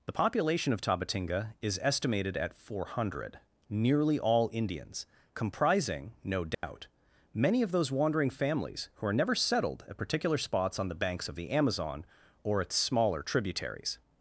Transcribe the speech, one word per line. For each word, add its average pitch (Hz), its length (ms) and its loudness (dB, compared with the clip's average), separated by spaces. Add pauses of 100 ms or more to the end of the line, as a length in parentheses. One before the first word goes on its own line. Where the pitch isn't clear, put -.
The - 60 -6
population 170 600 2
of 98 80 0
Tabatinga 92 800 0
is 98 180 -2
estimated 107 560 0
at 80 200 -2
four 98 300 -6
hundred, 78 520 -4 (320)
nearly 143 480 4
all 113 340 4
Indians, 87 540 -4 (300)
comprising, 113 880 0
no 95 200 0
doubt, - 440 -8 (480)
many 170 260 4
of 202 100 0
those 165 200 2
wandering 147 400 2
families 135 640 -2
who - 120 -4
are 101 60 2
never 185 220 4
settled 113 520 0
at - 120 -12
particular 156 400 0
spots 95 420 0
on 98 80 0
the 85 80 -4
banks 90 320 -2
of 76 80 -8
the 85 140 -6
Amazon 87 560 0 (380)
or 104 180 2
its - 140 -4
smaller 107 480 2
tributaries. - 760 -4 (240)